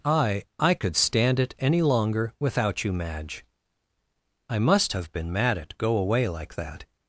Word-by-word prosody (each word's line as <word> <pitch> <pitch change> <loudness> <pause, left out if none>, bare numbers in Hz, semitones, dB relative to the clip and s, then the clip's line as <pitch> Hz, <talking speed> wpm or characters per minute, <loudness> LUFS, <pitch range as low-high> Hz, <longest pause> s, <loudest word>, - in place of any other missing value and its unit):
"I 145 -10 +1
I 165 +4 +4
could 95 - -4
stand 125 +7 +4
it 130 - -1
any 155 +6 +2
longer 115 -5 +1
without 105 -9 -1
you, 100 - -2
Madge. 80 -4 -7 1.0
I 110 - -3
must 195 - +4
have 90 -4 -6
been 85 0 -6
mad 115 +3 +1
at 80 -2 -13
go 115 0 +1
away 110 +5 +1
like 80 -3 -9
that. - - -9
110 Hz, 170 wpm, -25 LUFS, 90-130 Hz, 1.0 s, I